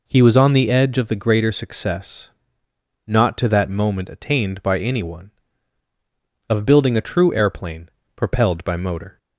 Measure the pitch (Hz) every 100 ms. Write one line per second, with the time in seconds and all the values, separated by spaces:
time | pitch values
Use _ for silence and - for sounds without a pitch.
0 | _ 127 120 120 139 135 113 127 131 127
1 | 117 101 117 113 110 - - - 101 90
2 | - - - _ _ _ _ _ _ _
3 | - 110 117 - 120 104 92 98 107 95
4 | 92 - - 143 98 95 98 95 110 131
5 | 85 85 98 _ _ _ _ _ _ _
6 | _ _ _ _ _ 107 107 147 131 113
7 | - - 180 - 104 - 87 80 82 _
8 | _ _ 107 - 107 85 87 87 92 85
9 | - _ _